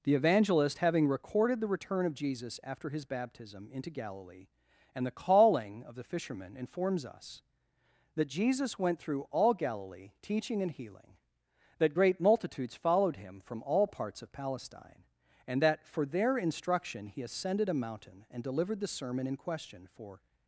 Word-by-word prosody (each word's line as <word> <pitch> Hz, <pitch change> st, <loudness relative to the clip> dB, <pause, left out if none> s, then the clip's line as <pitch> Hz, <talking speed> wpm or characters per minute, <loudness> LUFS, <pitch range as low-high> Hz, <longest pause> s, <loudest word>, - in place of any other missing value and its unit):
The 145 Hz, 0 st, +4 dB
Evangelist, 160 Hz, -2 st, +5 dB
having 165 Hz, -3 st, +4 dB
recorded 215 Hz, -, +1 dB
the 220 Hz, -, 0 dB
return 190 Hz, -1 st, -1 dB
of 160 Hz, -, -4 dB
Jesus 125 Hz, -4 st, -5 dB
after 135 Hz, +4 st, -8 dB
his 150 Hz, 0 st, -6 dB
baptism 115 Hz, -6 st, -9 dB
into 135 Hz, +5 st, -8 dB
Galilee, 95 Hz, -, -11 dB, 0.5 s
and 125 Hz, -, -2 dB
the 125 Hz, -, -4 dB
calling 175 Hz, -, +5 dB
of 120 Hz, -, -17 dB
the 125 Hz, +1 st, -11 dB
fishermen, 120 Hz, -, -8 dB
informs 180 Hz, +5 st, -3 dB
us, -, -, -15 dB, 0.7 s
that 155 Hz, -1 st, +2 dB
Jesus 235 Hz, -, 0 dB
went 175 Hz, -3 st, +1 dB
through 140 Hz, -3 st, -5 dB
all 235 Hz, +2 st, +5 dB
Galilee, 100 Hz, -, -7 dB
teaching 215 Hz, +1 st, -2 dB
and 180 Hz, -, -2 dB
healing; 110 Hz, -9 st, -16 dB, 0.6 s
that 160 Hz, -2 st, +3 dB
great 185 Hz, +2 st, +4 dB
multitudes 175 Hz, -, +3 dB
followed 175 Hz, 0 st, +3 dB
him 95 Hz, 0 st, -15 dB
from 115 Hz, +3 st, -10 dB
all 200 Hz, +2 st, +3 dB
parts -, -, -8 dB
of -, -, -16 dB
Palestine; 135 Hz, -2 st, -9 dB, 0.4 s
and 130 Hz, +1 st, -1 dB
that 155 Hz, 0 st, +4 dB
for 155 Hz, -1 st, -2 dB
their 210 Hz, -, +1 dB
instruction 175 Hz, -, -2 dB
he 100 Hz, -, -10 dB
ascended 190 Hz, -, -2 dB
a -, -, +1 dB
mountain, 110 Hz, -, -6 dB
and 120 Hz, -, -8 dB
delivered 165 Hz, -, -2 dB
the 200 Hz, -, -3 dB
sermon 130 Hz, -5 st, -4 dB
in 135 Hz, -, -3 dB
question 145 Hz, -, -8 dB
(for. 100 Hz, +1 st, -17 dB
145 Hz, 165 wpm, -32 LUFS, 120-185 Hz, 0.7 s, Evangelist